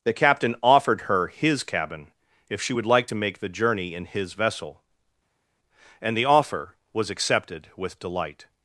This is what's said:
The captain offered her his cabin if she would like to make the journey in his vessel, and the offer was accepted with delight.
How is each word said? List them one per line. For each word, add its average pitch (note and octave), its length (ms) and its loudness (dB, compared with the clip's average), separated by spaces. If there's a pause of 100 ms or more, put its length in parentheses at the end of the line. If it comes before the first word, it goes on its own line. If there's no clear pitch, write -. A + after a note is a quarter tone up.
The A#2 100 0
captain C3+ 500 2
offered B2+ 380 6
her F#2 260 0
his D3 360 -2
cabin D#2 440 -6 (420)
if G#2 120 -6
she - 120 -4
would A#2 140 -2
like A#2+ 220 4
to A2+ 80 -6
make G#2 240 -4
the G2 100 -6
journey F#2 460 -2
in F2 100 -8
his F#2+ 280 -6
vessel, E2+ 480 -4 (1200)
and A2+ 140 -2
the A#2 100 0
offer C#3 500 2 (160)
was G#2+ 180 -2
accepted F#2 580 -2 (100)
with F2+ 220 -8
delight. F2 460 -6 (180)